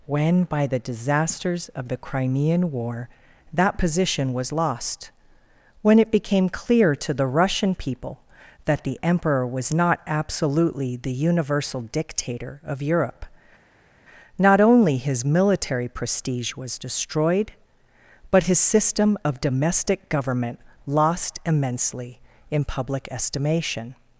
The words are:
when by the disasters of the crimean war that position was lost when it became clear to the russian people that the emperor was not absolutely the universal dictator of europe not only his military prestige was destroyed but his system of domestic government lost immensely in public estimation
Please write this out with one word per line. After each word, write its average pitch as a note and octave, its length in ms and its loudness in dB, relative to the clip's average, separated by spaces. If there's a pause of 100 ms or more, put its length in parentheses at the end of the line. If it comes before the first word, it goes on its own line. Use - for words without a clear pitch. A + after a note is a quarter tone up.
when D#3 380 2
by D3 240 0
the B2+ 120 -2
disasters D3 960 -2
of B2+ 120 -8
the B2+ 100 -6
crimean D3 720 0
war A#2 380 -6 (440)
that F3+ 240 2
position D#3 560 0
was B2 200 -4
lost D3 580 -4 (680)
when G#3+ 180 8
it A3 120 4
became G3 380 2
clear G#3+ 460 2
to - 180 -6
the C3+ 140 0
russian F3+ 480 2
people - 460 -8 (440)
that D3 180 0
the C3+ 200 -6
emperor D#3+ 420 2
was B2+ 280 -4
not F3 340 2
absolutely D3+ 920 -2
the B2+ 140 -6
universal C#3+ 720 -2
dictator B2+ 840 -8
of C#3 160 -8
europe D3 440 -2 (1120)
not G3 220 6
only G#3+ 360 6
his B2+ 280 -2
military D3 640 0
prestige - 680 -6
was C3 240 -8
destroyed E3 760 -2 (760)
but F#3 140 6
his F3 160 4
system G#3 640 2
of C#3 160 -2
domestic D3+ 680 0
government B2 520 -2 (260)
lost D3+ 580 0
immensely B2+ 760 -2 (300)
in D3 140 0
public C3+ 460 -6
estimation C3+ 840 -4 (240)